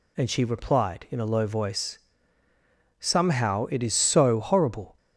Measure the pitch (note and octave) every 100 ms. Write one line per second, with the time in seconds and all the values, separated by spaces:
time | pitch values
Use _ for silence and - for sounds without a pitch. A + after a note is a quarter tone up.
0 | _ - C3 - A#2+ A2+ - C#3 G2+ F2+
1 | - B2 A2 A2 G#2+ A2 G#2 G2 - -
2 | _ _ _ _ _ _ _ _ _ _
3 | - F3+ F3+ B2+ A2+ G2 A#2+ C3 A#2+ -
4 | - E3+ C3 A2+ - G3 C#3+ G#2+ F#2+ _
5 | _